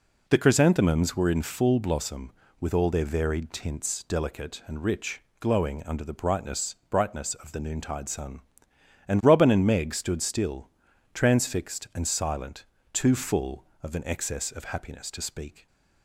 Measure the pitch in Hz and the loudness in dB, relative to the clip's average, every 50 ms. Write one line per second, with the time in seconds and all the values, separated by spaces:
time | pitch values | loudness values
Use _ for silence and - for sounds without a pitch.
0 | _ _ _ _ _ _ - - - 139 120 - 143 170 180 - 104 85 78 78 | _ _ _ _ _ _ 2 6 6 6 6 8 6 6 6 6 4 4 4 4
1 | 90 85 - 92 90 87 85 82 78 - - - 123 123 127 123 101 90 82 73 | 2 0 0 0 2 2 2 2 0 -4 -2 0 2 2 2 2 0 0 -2 -2
2 | - - 76 67 65 65 _ _ _ _ _ _ 90 82 92 87 87 87 85 85 | -2 -6 -10 -10 -12 -14 _ _ _ _ _ _ -4 0 2 2 2 2 2 0
3 | 78 71 78 80 80 78 78 82 80 80 - - - 85 73 73 - - - - | 0 0 -2 -2 0 0 -2 -2 -4 -8 -12 -10 -8 -8 -8 -6 -6 -6 -8 -8
4 | - _ - 80 80 71 - - 76 76 - - - - 78 76 78 107 101 - | -6 _ -2 -2 -2 -4 -6 -10 -12 -12 -12 -16 -12 -10 -10 -4 -2 -4 -4 -4
5 | - - - - _ _ _ _ - 113 113 101 82 71 69 76 80 80 80 73 | -6 -10 -10 -10 _ _ _ _ -2 0 2 2 0 -2 -4 -8 -6 -6 -6 -6
6 | 76 73 73 - - 87 95 90 71 73 67 - - - - _ _ _ - 95 | -6 -10 -10 -4 0 0 0 0 -2 -6 -6 -6 -6 -8 -10 _ _ _ 0 0
7 | - - - 78 71 - - - - 73 - 78 76 78 78 78 73 - 76 71 | 0 0 -4 -8 -8 -8 -8 -10 -12 -10 -8 -6 -6 -4 -6 -6 -6 -6 -8 -8
8 | 69 - - - 71 69 65 65 _ _ _ _ _ _ _ _ _ _ _ _ | -8 -10 -10 -10 -10 -12 -12 -16 _ _ _ _ _ _ _ _ _ _ _ _
9 | _ - 101 101 104 139 156 160 170 131 110 98 95 107 113 90 76 78 - - | _ 0 0 6 8 8 8 10 8 6 6 6 6 4 4 2 0 -2 -6 -6
10 | - - 90 82 - - - 117 104 80 67 67 - _ _ _ _ _ _ _ | -4 -4 -2 -2 -4 -4 -2 -2 -2 -2 -4 -8 -14 _ _ _ _ _ _ _
11 | _ _ _ - 127 123 123 123 - - - 92 - - - - - - _ 87 | _ _ _ 2 4 4 6 4 2 0 -4 -4 -4 -4 -12 -14 -14 -12 _ -6
12 | 85 - - - 87 78 76 69 65 69 71 - - _ _ _ _ _ - - | -4 -4 -2 -2 -2 -4 -4 -6 -8 -12 -14 -18 -20 _ _ _ _ _ -4 2
13 | - 127 127 123 - - 107 82 65 65 65 - _ _ _ _ - 78 78 85 | 4 4 4 2 0 0 0 0 0 -2 -8 -12 _ _ _ _ -12 -6 -6 -6
14 | - 78 85 - - - 85 73 - - - 82 - - - 82 - - 76 - | -4 -4 -6 -6 -4 -8 -6 -6 -8 -8 -10 -12 -12 -8 -10 -10 -10 -10 -16 -14
15 | - - - - - - _ 78 73 76 _ - _ _ _ _ _ _ _ _ | -14 -14 -10 -10 -10 -10 _ -12 -12 -12 _ -20 _ _ _ _ _ _ _ _